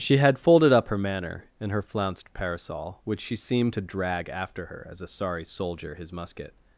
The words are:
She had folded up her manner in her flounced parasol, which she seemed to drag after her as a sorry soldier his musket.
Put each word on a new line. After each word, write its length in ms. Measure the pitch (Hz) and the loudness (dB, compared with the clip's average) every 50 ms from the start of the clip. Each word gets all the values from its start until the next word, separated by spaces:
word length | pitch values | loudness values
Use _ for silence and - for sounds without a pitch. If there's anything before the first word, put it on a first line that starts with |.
She 160 | - - 139 | 4 4 4
had 220 | 135 143 139 135 - | 6 6 4 4 4
folded 340 | - 170 170 165 160 143 131 | 6 8 8 10 10 8 8
up 140 | 117 110 | 6 6
her 100 | - 110 | 4 -4
manner 480 | 101 98 98 98 95 90 85 87 87 - _ _ _ | -2 -2 -2 -2 -4 -6 -8 -10 -12 -16 _ _ _
in 100 | 110 101 | -6 -4
her 140 | 101 104 98 | -4 -4 -4
flounced 500 | - - 107 98 95 90 - - _ _ | -4 -4 -2 -2 -2 -4 -8 -12 _ _
parasol, 680 | - 98 90 87 85 - - 82 76 80 92 98 _ _ | -6 -4 -4 -4 -6 -8 -10 -10 -10 -10 -10 -12 _ _
which 180 | 107 107 101 | -6 -6 -6
she 140 | - - 120 | -4 -6 -6
seemed 380 | 107 - - 127 123 120 120 - | -6 -2 0 2 2 2 2 0
to 80 | 110 | -2
drag 480 | 95 85 - 95 92 90 90 87 85 - | -8 -6 -4 -2 -2 -2 -2 -4 -6 -8
after 380 | - 92 92 - _ - 90 | -8 -8 -8 -8 _ -12 -12
her 220 | - - - - 80 | -12 -14 -14 -14 -14
as 120 | 82 90 | -12 -12
a 80 | 87 - | -12 -10
sorry 340 | - - - - 87 82 80 | -6 -6 -4 -4 -4 -6 -8
soldier 520 | - - - 98 87 85 78 - 78 76 | -10 -6 -4 -4 -4 -4 -6 -10 -12 -10
his 180 | 92 85 82 87 | -12 -12 -10 -10
musket. 420 | 85 85 - - - 73 - _ _ _ _ _ | -10 -10 -10 -12 -14 -14 -14 _ _ _ _ _